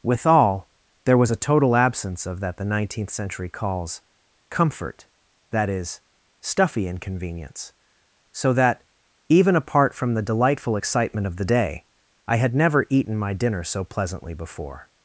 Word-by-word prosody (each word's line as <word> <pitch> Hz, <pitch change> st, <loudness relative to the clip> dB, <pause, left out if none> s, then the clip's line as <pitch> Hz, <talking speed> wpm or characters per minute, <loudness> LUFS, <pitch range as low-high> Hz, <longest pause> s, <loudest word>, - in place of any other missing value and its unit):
Withal, 125 Hz, -, +4 dB, 0.4 s
there 125 Hz, 0 st, +6 dB
was 125 Hz, -1 st, +4 dB
a 115 Hz, -, +1 dB
total 140 Hz, -2 st, +3 dB
absence 110 Hz, -7 st, +1 dB
of 90 Hz, 0 st, -8 dB
that 90 Hz, -2 st, -5 dB
the 100 Hz, -, -7 dB
nineteenth 105 Hz, 0 st, -3 dB
century 95 Hz, -3 st, -6 dB
calls 90 Hz, -3 st, -6 dB, 0.5 s
"comfort" 165 Hz, -4 st, -2 dB, 0.4 s
that 105 Hz, -2 st, 0 dB
is, 90 Hz, -3 st, -6 dB, 0.4 s
stuffy 155 Hz, -, 0 dB
inconvenience; 90 Hz, -4 st, -9 dB, 0.6 s
so 130 Hz, -1 st, 0 dB
that, 125 Hz, -1 st, +3 dB, 0.5 s
even 185 Hz, +4 st, +6 dB
apart 145 Hz, -3 st, +3 dB
from 120 Hz, -2 st, -2 dB
the 110 Hz, -, -1 dB
delightful 115 Hz, +1 st, +1 dB
excitement 110 Hz, -1 st, -1 dB
of 90 Hz, -2 st, -6 dB
the 100 Hz, -, -3 dB
day, 120 Hz, 0 st, 0 dB, 0.4 s
I 115 Hz, -, +2 dB
had 125 Hz, 0 st, +1 dB
never 150 Hz, -1 st, +3 dB
eaten 135 Hz, -5 st, +1 dB
my 100 Hz, -1 st, -3 dB
dinner 100 Hz, -4 st, -2 dB
so 95 Hz, +3 st, -4 dB
pleasantly 95 Hz, -3 st, -6 dB
before. 80 Hz, 0 st, -12 dB
110 Hz, 150 wpm, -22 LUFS, 95-130 Hz, 0.6 s, there